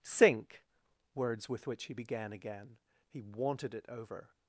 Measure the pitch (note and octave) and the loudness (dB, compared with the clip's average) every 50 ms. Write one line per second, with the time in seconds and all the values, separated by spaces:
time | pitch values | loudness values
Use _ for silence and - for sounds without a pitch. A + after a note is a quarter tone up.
0 | - - - - A#3+ G3 B2 A2 A2 _ - - _ _ _ _ _ _ _ _ | -12 -8 8 10 10 10 10 4 -4 _ -20 -20 _ _ _ _ _ _ _ _
1 | _ _ _ C#3 B2+ A#2+ A2+ G#2+ - - B2+ A2 - C#3+ A#2 - - - A#2 A2+ | _ _ _ -2 0 0 0 -2 -4 -6 -6 -4 -4 -6 -6 -6 -8 -10 -10 -10
2 | A#2 - B2 A2+ A2 G#2+ G#2+ F#2+ F2+ A2 G#2 G2+ G#2 C3 A2+ - _ _ _ _ | -6 -6 -4 -4 -4 -6 -8 -8 -8 -10 -10 -10 -12 -18 -20 -20 _ _ _ _
3 | _ _ - C#3 G#2+ G#2 G2+ A2 B2+ C#3 C#3 - D3 B2 A2 A2 - - B2 A#2 | _ _ -12 -12 -12 -10 -6 -2 0 0 0 -2 -4 -8 -8 -8 -10 -10 -12 -12
4 | A2+ - G#2 F#2 - - _ _ _ | -10 -10 -10 -12 -12 -16 _ _ _